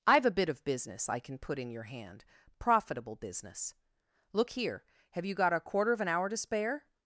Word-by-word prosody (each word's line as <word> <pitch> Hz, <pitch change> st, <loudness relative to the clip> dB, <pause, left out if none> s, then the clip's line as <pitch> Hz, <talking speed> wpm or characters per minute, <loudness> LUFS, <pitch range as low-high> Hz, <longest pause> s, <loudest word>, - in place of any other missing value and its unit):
I've 285 Hz, 0 st, +10 dB
a 245 Hz, -, +7 dB
bit 190 Hz, -5 st, +2 dB
of 145 Hz, -, -4 dB
business 135 Hz, -4 st, -2 dB
I 120 Hz, -, -1 dB
can 135 Hz, +1 st, -11 dB
put 145 Hz, +1 st, -5 dB
in 125 Hz, -2 st, -6 dB
your 115 Hz, -1 st, -9 dB
hand 115 Hz, -5 st, -13 dB, 0.3 s
profitable 125 Hz, -, +3 dB
business. -, -, -6 dB, 0.6 s
Look 230 Hz, +4 st, +2 dB
here! 245 Hz, -4 st, -3 dB, 0.3 s
have 175 Hz, +1 st, -5 dB
you 195 Hz, 0 st, -3 dB
got 180 Hz, -3 st, +5 dB
a 165 Hz, -, +4 dB
quarter 205 Hz, +7 st, +2 dB
of 235 Hz, -2 st, +2 dB
an 210 Hz, -, 0 dB
hour 175 Hz, +3 st, +2 dB
to 225 Hz, -, -3 dB
spare?" 225 Hz, +7 st, -1 dB
180 Hz, 215 wpm, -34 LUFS, -, 0.6 s, I've